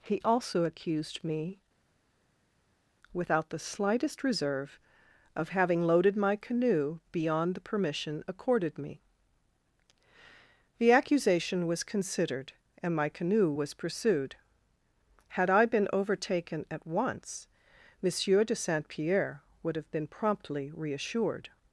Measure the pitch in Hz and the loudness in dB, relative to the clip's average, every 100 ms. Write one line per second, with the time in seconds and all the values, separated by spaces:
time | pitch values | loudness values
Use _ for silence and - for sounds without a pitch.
0 | - 208 - 240 - 180 165 - - 156 | -2 0 2 0 0 0 0 -2 -4 -4
1 | 151 - 165 156 160 202 _ _ _ _ | -4 -8 -4 -4 -6 -10 _ _ _ _
2 | _ _ _ _ _ _ _ _ _ _ | _ _ _ _ _ _ _ _ _ _
3 | _ 175 175 160 160 160 - - 202 233 | _ -6 0 0 0 -10 -10 -2 0 2
4 | 294 - 269 202 143 139 139 - _ _ | 0 -2 -2 0 0 -2 -6 -14 _ _
5 | _ _ _ - 165 190 180 175 170 170 | _ _ _ -6 -2 0 2 4 6 6
6 | 190 208 202 208 - 240 247 170 143 165 | 6 4 0 0 -2 0 2 2 0 -6
7 | _ 180 160 160 170 185 - 214 175 147 | _ -2 0 2 0 -2 -4 -2 0 -2
8 | - 151 - 185 - 240 165 - 147 147 | -6 -6 -8 -6 0 2 0 -4 -12 -12
9 | _ _ _ _ _ _ _ _ _ _ | _ _ _ _ _ _ _ _ _ _
10 | _ - - - _ _ _ _ 233 247 | _ -20 -20 -20 _ _ _ _ 6 6
11 | - 285 220 170 - 185 170 170 - 208 | 6 2 4 2 2 -2 0 -2 -2 -4
12 | 185 - 165 131 139 _ _ - 175 160 | -4 -2 -2 -4 -8 _ _ -8 -2 0
13 | 151 - 175 220 175 143 139 - 170 - | -2 -2 0 2 2 2 -4 -4 -8 -2
14 | 233 160 135 - _ _ _ _ _ _ | 0 2 -2 -12 _ _ _ _ _ _
15 | _ _ _ - 185 196 233 226 202 196 | _ _ _ 0 4 6 6 4 2 0
16 | 196 190 - 180 170 160 - 156 160 170 | 0 -2 0 -2 -2 -8 -8 -10 -4 -2
17 | 254 - - - - _ _ - - _ | -2 -4 -12 -16 -16 _ _ -20 -20 _
18 | 185 - - 196 220 226 - 156 - - | -4 -2 2 4 4 -2 0 -2 -2 -4
19 | 156 196 135 143 _ _ 165 156 - 160 | 0 0 0 -6 _ _ -6 -6 -6 -6
20 | 151 - 214 202 - 143 139 160 156 143 | -6 -2 -2 -2 -4 -6 -6 -6 -6 -4
21 | - 233 190 131 - _ _ | -4 -2 -2 -2 -12 _ _